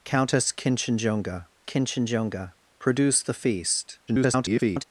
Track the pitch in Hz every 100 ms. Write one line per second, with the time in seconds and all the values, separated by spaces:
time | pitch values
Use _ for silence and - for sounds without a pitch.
0 | - 135 131 135 - - 135 123 - 113
1 | 113 107 95 90 85 _ - 139 131 -
2 | 117 117 110 95 92 _ _ _ - 127
3 | 143 127 - 123 131 98 82 - - -
4 | - 117 131 127 127 110 117 90 -